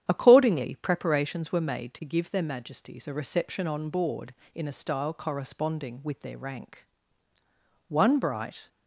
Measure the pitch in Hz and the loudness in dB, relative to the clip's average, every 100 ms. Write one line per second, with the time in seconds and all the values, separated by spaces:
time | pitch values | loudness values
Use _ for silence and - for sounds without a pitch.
0 | - - 247 254 254 156 123 131 - 175 | -2 6 10 10 10 0 -2 -6 -2 0
1 | 175 147 143 170 160 175 160 123 123 - | 2 0 0 -4 -4 -2 -2 -6 -8 -12
2 | 143 165 170 196 156 127 120 - - - | -4 -4 -2 -4 -4 -6 -10 -14 -12 -12
3 | - 139 143 175 - - 175 151 156 180 | -8 -6 -2 -2 -2 -6 -4 -4 -4 -2
4 | 170 117 117 - - - 147 - - 135 | -2 -4 -10 -16 -16 -8 -8 -6 -4 -2
5 | 147 165 - 139 135 - 156 160 135 123 | -4 -4 -6 -6 -8 -4 -4 -4 -8 -8
6 | 147 143 131 120 131 131 - - _ _ | -8 -8 -10 -10 -10 -10 -14 -20 _ _
7 | _ _ _ _ _ _ _ _ _ 151 | _ _ _ _ _ _ _ _ _ 2
8 | 214 285 175 110 110 - - _ | 4 4 0 -2 -6 -10 -20 _